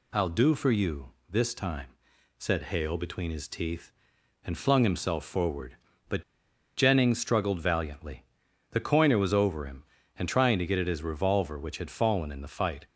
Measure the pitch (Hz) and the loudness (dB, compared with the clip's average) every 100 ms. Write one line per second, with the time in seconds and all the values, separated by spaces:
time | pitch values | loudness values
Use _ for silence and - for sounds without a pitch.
0 | _ 107 92 85 143 147 135 107 95 73 | _ 0 2 4 2 4 2 2 0 -2
1 | 67 _ _ 104 120 - 95 73 69 _ | -10 _ _ -2 -2 -4 -6 -6 -10 _
2 | _ _ _ _ - 90 - 90 78 82 | _ _ _ _ -2 -2 0 -2 -2 -2
3 | 85 - 85 80 - - 82 82 - _ | -4 -6 -6 -6 -8 -6 -4 -4 -10 _
4 | _ _ _ _ - 82 - 135 113 90 | _ _ _ _ -8 -2 2 4 4 2
5 | - 80 - 92 87 71 64 - _ _ | -2 -2 -2 -2 -2 -2 -10 -16 _ _
6 | _ 95 - _ _ _ _ - 131 135 | _ -6 -6 _ _ _ _ 0 4 4
7 | 123 113 - 113 101 90 85 82 78 73 | 4 0 0 0 0 -2 0 0 -2 -8
8 | 78 64 _ _ _ _ _ - - 151 | -12 -14 _ _ _ _ _ -6 2 4
9 | 156 110 95 101 101 78 71 67 - _ | 6 4 4 4 2 0 -8 -10 -18 _
10 | _ - 90 127 127 101 90 95 87 80 | _ -6 0 2 4 2 0 0 0 -2
11 | 80 78 95 101 87 73 76 - 85 - | -4 0 2 2 0 -6 -8 -8 -10 0
12 | 113 101 76 71 71 - 92 71 - | 0 0 -4 -8 -12 -6 -6 -6 -16